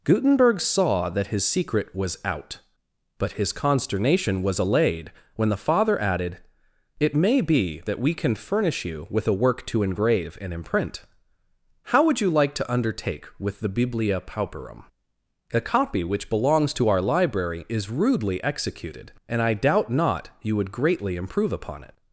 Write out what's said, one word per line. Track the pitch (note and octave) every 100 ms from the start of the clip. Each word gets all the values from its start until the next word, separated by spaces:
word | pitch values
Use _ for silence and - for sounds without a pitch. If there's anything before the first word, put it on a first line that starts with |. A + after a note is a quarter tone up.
Gutenberg | - G#3+ C4 C#4 B3 G3
saw | - - E3+ F#2+ F2
that | G2 G2
his | G#2
secret | - F#3 - G#2+ -
was | F#2+ F#2 -
out; | G2+ D#2 - - _ _ _ _ _ _
but | G2+
his | - G2
consternation | - C#3+ C#3 - G2 A#2 F#3 - F#2+
was | F#2+ F#2
allayed | F#2+ B2+ D3+ E2 D#2+ - _
when | - A2
the | G2
Father | - E3+ A3 -
added, | G#2 F2+ F2 F2 - _ _ _ _ -
"It | D3 C#3+
may | F#3 C4+
be | E3 D3 F2+ D2+
that | - G2+
we | C3
can | E3 D3 G#2+
furnish | - G#3 F#3+ -
you | F2 D#2 -
with | G#2+ A2+
a |
work | G2 B2+ A#2+ -
to | A2+
engrave | G2 F#2 A2 A2 D#2+ -
and | F#2
imprint. | E2+ - G#3 - - - _ _ _ _ _ _ _
How | - C4
would | D#4+ C#4
you | G3
like | D#3 C#3+
to | - -
undertake | B2 A2+ G#2+ - D2+ - -
with | G2+ -
the | G#2
'Biblia | G2+ B2 A#2 G#2+ F#2
Pauperum?' | - - G2+ D#2 A#1 A1+ - _ _ _ _ _ _
A | A#2
copy | - A#3 C4+ G2
which | E2+ G2+ -
belongs | G#2+ B2+ D#3 D3
to | - A2+
our | F#2+
library | G2 D#3 F3 G#2 F2 E2 -
is | A2+ G2
rudely | A#2+ A#3 A3+ G2+ F2+
executed, | C#3 D3 - - D#2+ - - - -
and | A#2
I | A#2
doubt | G#2 C#3 F#3+ -
not | B2+ D#3+ E2+ - _
you | G#2+
would | G#2 G2
greatly | G#2+ D3+ F#3 G2+ F2
improve | F#2 - G#3
upon | F2+ - C#2+
it. | C2 _ _